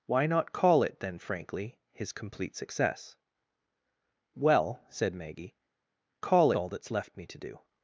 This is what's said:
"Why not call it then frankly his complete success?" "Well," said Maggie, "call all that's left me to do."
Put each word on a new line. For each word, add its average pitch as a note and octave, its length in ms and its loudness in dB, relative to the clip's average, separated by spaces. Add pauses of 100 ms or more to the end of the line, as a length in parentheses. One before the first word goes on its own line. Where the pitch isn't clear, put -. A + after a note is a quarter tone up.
"Why B2+ 200 2
not E3 280 0
call E3 300 6
it - 160 -4
then F2+ 200 -6
frankly G2+ 600 -8 (120)
his - 200 -8
complete - 440 -10
success?" - 640 -4 (1160)
"Well," B2+ 540 2
said G2 240 -2
Maggie, E2 420 -12 (680)
"call E3 320 6
all F2+ 140 0
that's - 220 -12
left G#2+ 260 -4
me F2+ 100 -12
to - 120 -18
do." C2 200 -12 (240)